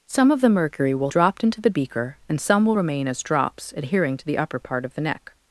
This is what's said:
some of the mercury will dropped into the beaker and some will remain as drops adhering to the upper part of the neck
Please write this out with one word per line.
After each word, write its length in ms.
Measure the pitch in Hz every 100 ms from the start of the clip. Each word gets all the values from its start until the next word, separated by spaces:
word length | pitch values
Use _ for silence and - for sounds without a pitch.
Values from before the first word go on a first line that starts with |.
| _
some 220 | - 262
of 120 | 294
the 80 | 254
mercury 440 | 196 156 - 135
will 180 | 135 139
dropped 340 | 170 175 -
into 180 | 226 220
the 100 | 220
beaker 460 | 185 131 113 123 - -
and 120 | 151
some 240 | - 202
will 120 | 220
remain 340 | 214 170 143 135
as 140 | 127
drops 520 | - 151 131 - - -
adhering 400 | 139 190 151 135
to 80 | 151
the 120 | 147
upper 200 | 151 127
part 260 | - 127
of 100 | 127
the 80 | -
neck 320 | 151 - - _ _